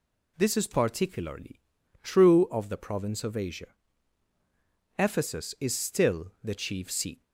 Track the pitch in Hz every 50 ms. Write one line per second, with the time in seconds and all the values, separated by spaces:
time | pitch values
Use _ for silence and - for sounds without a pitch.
0 | _ _ _ _ _ _ _ - 202 220 - 220 196 - - - 117 113 - -
1 | 190 185 - - 87 78 69 - - - - _ _ _ _ _ _ _ _ _
2 | - - - 190 185 180 170 170 180 - - 113 104 104 104 - - - 107 101
3 | 98 104 107 - - 110 107 110 98 90 - - - _ _ _ _ _ _ _
4 | _ _ _ _ _ _ _ _ _ _ _ _ _ _ _ _ _ _ _ -
5 | 190 208 - 165 147 - - 80 - - - _ - 123 - - - - - -
6 | 185 127 90 82 82 95 _ _ - 110 101 - - - 101 92 92 - - -
7 | - 92 - _ _ _